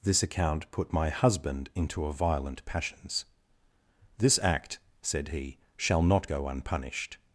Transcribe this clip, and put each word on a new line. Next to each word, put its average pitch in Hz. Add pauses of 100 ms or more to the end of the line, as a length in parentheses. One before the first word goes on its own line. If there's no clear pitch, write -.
This 95
account 80
put -
my 80
husband 73
into 80
a 76
violent 71
passions. - (920)
"This 123
act," 87 (240)
said 73
he, 69 (180)
"shall 82
not 92
go 71
unpunished. 67 (160)